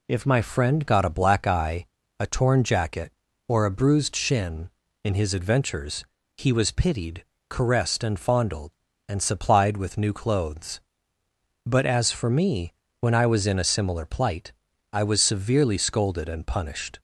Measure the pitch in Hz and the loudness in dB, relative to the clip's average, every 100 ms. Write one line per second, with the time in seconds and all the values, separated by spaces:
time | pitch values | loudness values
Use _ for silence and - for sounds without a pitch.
0 | - 123 139 127 - - 123 156 143 104 | -4 -2 2 2 0 0 2 2 2 2
1 | 92 85 92 98 101 87 80 82 - _ | 2 2 2 2 2 0 0 -4 -8 _
2 | _ _ 104 - 131 131 117 101 85 - | _ _ -6 0 2 2 2 0 0 -6
3 | 80 _ _ _ - 117 104 95 135 151 | -10 _ _ _ -2 2 2 2 4 4
4 | 139 - - 131 87 80 85 _ _ _ | 2 -4 -2 -2 -2 -6 -10 _ _ _
5 | 107 98 104 95 87 127 139 80 73 - | -2 0 0 -2 0 0 0 -6 -8 -10
6 | - _ _ - 139 117 104 - 185 127 | -12 _ _ -4 0 2 0 2 0 0
7 | 82 82 _ _ _ - 120 123 95 - | -6 -10 _ _ _ -2 2 2 0 -2
8 | 113 101 - 123 113 76 76 _ _ _ | -2 -2 0 0 0 -4 -10 _ _ _
9 | - 101 - 101 - 104 101 101 92 - | -8 -4 -4 -2 4 6 4 0 -4 -2
10 | 104 101 117 101 80 78 - - _ _ | -2 -2 -2 0 -2 -8 -12 -14 _ _
11 | _ _ _ _ _ _ - 127 135 123 | _ _ _ _ _ _ 0 0 2 0
12 | 117 - 120 135 196 107 85 _ _ _ | 0 -2 0 2 0 -2 -6 _ _ _
13 | 120 117 120 113 101 92 87 - 98 85 | 2 4 4 2 2 0 0 0 -2 -2
14 | 80 - 127 85 - _ _ _ _ 104 | -6 -2 -2 -2 -10 _ _ _ _ -2
15 | 104 104 - 104 98 135 135 95 - 113 | 0 2 2 0 0 2 2 0 0 0
16 | 101 82 78 80 - 101 76 69 - - | 0 -2 -6 -6 -4 -4 -4 -8 -12 -12